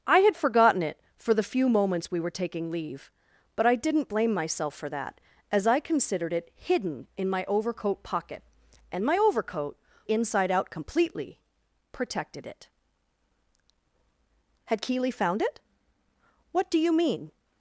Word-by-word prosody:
I 335 +7 +9
had 415 0 +7
forgotten 230 - +6
it 155 -2 -4 0.2
for 225 - +2
the 220 0 +2
few 260 +5 +1
moments 195 -6 +2
we 175 - -2
were 175 +1 -3
taking 170 -2 -5
leave, 155 -5 -7 0.4
but 225 - +3
I 240 - +7
didn't 310 +4 0
blame 220 +2 +1
myself 160 -4 -2
for 145 - -8
that, 145 -2 -7 0.3
as 205 +1 +2
I 240 +4 +6
considered 200 - -1
it 170 0 -3
hidden 175 - -2
in 190 -1 -1
my 185 -1 -1
overcoat 210 -1 -1
pocket, - - -6 0.5
and - - -3
my 340 +5 +3
overcoat, 180 - +1 0.3
inside 220 -4 +1
out 185 +1 +1
completely 330 - -2 0.5
protected - - -6
it. - - -15 2.0
Had 225 -4 -1
Keeley 255 0 -1
found 175 - 0
it? 460 - -2 0.9
"What 370 +2 0
do 335 - +3
you 335 +1 +3
mean?" 285 - +1
215 Hz, 150 wpm, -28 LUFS, 170-265 Hz, 2.0 s, I